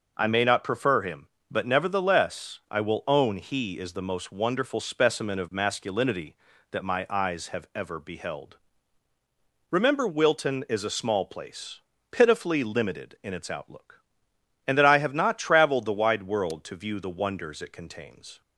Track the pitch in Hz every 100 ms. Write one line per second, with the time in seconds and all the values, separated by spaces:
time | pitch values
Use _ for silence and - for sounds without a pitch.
0 | _ - 110 113 123 120 - 120 143 127
1 | 92 71 76 _ _ 110 113 135 185 190
2 | 185 175 90 - - - _ 107 107 107
3 | - 143 127 98 - 139 110 85 90 92
4 | 92 92 - 95 113 131 131 117 - -
5 | 123 - 110 95 87 98 101 - 98 98
6 | 131 90 80 _ _ _ _ 98 95 92
7 | 95 101 95 85 - 87 - 107 87 82
8 | 78 82 90 73 67 - _ _ _ _
9 | _ _ _ _ _ _ _ 175 247 285
10 | 233 151 156 151 143 135 131 110 104 -
11 | 120 104 90 87 67 - - - _ _
12 | _ - 233 226 175 156 110 113 107 76
13 | 64 - 110 90 - 76 - 65 _ -
14 | _ _ _ _ _ _ - 135 143 143
15 | 147 143 208 - - 160 156 135 107 101
16 | 110 110 95 104 90 80 - 90 104 101
17 | 90 87 98 95 80 76 - - 80 -
18 | 67 64 - - _